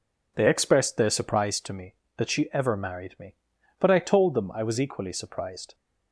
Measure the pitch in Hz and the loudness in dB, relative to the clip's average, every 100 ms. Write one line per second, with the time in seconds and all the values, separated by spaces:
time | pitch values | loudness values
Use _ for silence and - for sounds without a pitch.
0 | _ _ _ - 110 160 - 143 123 - | _ _ _ 2 2 4 4 4 4 0
1 | 107 - - 107 104 - - 95 92 _ | 0 0 0 0 0 -4 -8 -12 -12 _
2 | _ - 117 - 151 147 127 101 95 90 | _ -4 -2 0 -2 0 0 -2 -4 -8
3 | 92 - 95 _ _ _ _ _ 190 185 | -12 -16 -20 _ _ _ _ _ 4 4
4 | - 202 185 123 95 113 113 113 135 - | 4 4 4 2 -2 -4 -4 -2 -4 -4
5 | 95 87 - - 90 92 - _ _ _ | -8 -8 -10 -8 -8 -10 -18 _ _ _
6 | _ | _